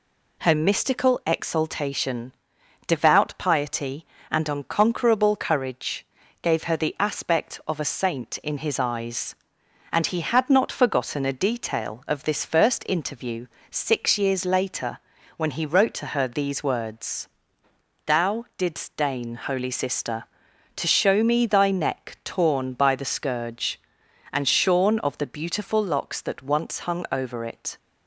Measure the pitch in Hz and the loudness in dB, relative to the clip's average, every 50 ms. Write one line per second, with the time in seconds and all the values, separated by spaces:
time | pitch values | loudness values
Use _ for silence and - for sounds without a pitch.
0 | _ _ _ _ _ _ _ _ - 175 160 151 156 180 208 - - - 247 - | _ _ _ _ _ _ _ _ 2 2 4 4 4 2 2 2 0 -2 -2 2
1 | - 262 254 - _ - 165 - - - - 160 160 156 - - 151 139 139 - | 2 2 2 2 _ -2 -2 -2 -4 -2 0 -2 0 -2 -2 -4 -4 -4 -2 -4
2 | - 139 123 120 117 131 _ _ _ _ _ _ _ _ _ _ _ - 170 - | -4 -2 -2 -4 -6 -8 _ _ _ _ _ _ _ _ _ _ _ 0 0 4
3 | - 151 156 190 - - - - - 185 165 147 147 147 - - 147 135 135 156 | 6 6 6 6 4 2 -4 -4 0 2 2 2 0 -4 -6 -6 -4 -4 -6 -8
4 | - _ _ - - - - 156 160 156 147 143 139 _ - - 214 233 233 - | -10 _ _ -20 -8 -4 -2 -2 0 -2 -4 -4 -6 _ 2 4 4 4 4 2
5 | - 233 226 190 214 208 208 208 - - 160 139 135 131 127 _ - - - - | 2 2 4 4 4 2 2 0 0 0 0 0 0 -4 -6 _ -8 -8 -8 -8
6 | - _ _ _ _ _ _ _ - 170 165 160 - - 165 151 160 151 - - | -12 _ _ _ _ _ _ _ 0 0 0 2 2 -2 0 0 0 -2 0 -2
7 | 202 208 - - - - 165 151 - _ - - - - 156 143 151 - - - | -2 -2 -2 -6 0 0 0 0 0 _ -18 -10 -6 -6 -4 -2 -2 -4 -2 0
8 | - 185 156 131 117 _ - - - 151 147 135 143 156 135 - 127 120 120 117 | 0 0 0 -2 -6 _ -10 -8 -4 -4 -4 -2 -2 -2 0 0 0 0 -2 -4
9 | 117 117 117 - - - - _ _ _ _ _ _ _ _ _ _ - - 165 | -6 -6 -6 -8 -10 -10 -14 _ _ _ _ _ _ _ _ _ _ -2 -2 -2
10 | 160 - - 175 151 - - 247 247 - 269 269 - - - - - 208 - 135 | 0 0 -2 -4 -2 2 2 2 4 6 4 4 4 2 2 2 2 4 4 0
11 | - - - 147 135 135 135 - 185 214 240 240 - - - 120 110 113 107 120 | -2 0 -4 -2 -2 -2 0 0 0 0 0 -2 -4 -4 -4 -2 -2 -4 -8 -10
12 | - - 151 139 - 156 147 - - - - 160 185 247 - - - - 165 170 | -4 -4 -4 -2 0 -2 -2 -2 -4 2 4 4 4 4 2 -2 -4 -2 -2 -2
13 | 143 - 143 120 131 120 117 113 123 - _ _ _ _ - - - - 220 - | -2 -6 -10 -6 -6 -6 -6 -6 -8 -12 _ _ _ _ -10 -8 0 0 0 0
14 | - - - 208 202 196 190 180 - 180 185 185 190 190 - - 127 120 120 - | 2 -2 0 2 2 0 0 0 0 2 2 2 0 -2 -6 -6 -6 -6 -6 -8
15 | _ _ _ _ - - _ - 156 156 123 151 160 143 147 185 220 233 - - | _ _ _ _ -20 -20 _ -4 -4 -4 -2 -4 -4 2 4 4 4 4 0 -8
16 | 147 131 - 147 135 123 120 147 143 139 139 - - 139 127 120 113 110 110 _ | -8 -4 -2 -2 -2 0 0 -2 -2 -2 -4 -2 0 0 0 0 -2 -4 -8 _
17 | - - - - - _ _ _ _ _ _ _ _ _ _ _ _ _ _ _ | -10 -10 -8 -10 -10 _ _ _ _ _ _ _ _ _ _ _ _ _ _ _
18 | _ - 151 160 175 196 214 233 233 _ _ - 180 175 156 - - - _ - | _ 0 2 2 2 0 -2 -4 -8 _ _ -2 -2 -2 -2 -6 -12 -12 _ -2
19 | 151 143 135 123 120 117 117 117 - - 139 127 123 127 123 - - 127 - - | 0 0 0 -2 -4 -6 -8 -6 -4 -4 -2 -2 -2 -4 -4 -4 -4 -4 -4 -4
20 | - - 113 113 - _ _ _ _ _ _ _ _ _ _ - - 160 - - | -4 -4 -4 -4 -6 _ _ _ _ _ _ _ _ _ _ -6 -2 0 0 2
21 | - 196 190 208 226 226 240 240 240 208 - 196 196 196 196 185 160 131 - _ | 4 4 4 4 4 4 4 2 2 4 4 4 4 4 2 2 0 -2 -2 _
22 | _ - - _ _ - - - 175 160 143 131 127 131 127 - 139 135 135 127 | _ -20 -20 _ _ -6 0 2 2 2 2 2 -2 -4 0 2 2 2 4 2
23 | 135 - - - - 139 127 120 117 117 117 - - - - _ _ _ _ _ | -2 -6 -6 -2 -2 -2 -2 -2 -4 -6 -6 -6 -6 -6 -6 _ _ _ _ _
24 | _ _ _ _ _ - - 143 143 - - - - 190 175 180 185 208 220 214 | _ _ _ _ _ -6 -4 -2 0 0 0 2 2 4 4 4 4 2 2 2
25 | - 143 - - 147 123 - 147 156 170 - - 202 - - 214 214 185 151 139 | 0 -4 -2 -4 -8 -6 -6 -8 -6 -4 -6 -6 -4 0 0 0 0 0 -2 -4
26 | - _ - - - 139 120 - 131 131 147 151 165 - - - - 180 170 175 | -4 _ -12 -8 -6 -6 -8 -6 -2 -2 0 0 0 -4 -10 -8 -4 -4 -4 -4
27 | - - - 131 131 120 123 117 117 117 - _ _ - - _ _ _ _ _ | -4 -4 -2 -4 -2 -4 -6 -6 -6 -8 -10 _ _ -12 -12 _ _ _ _ _
28 | _ | _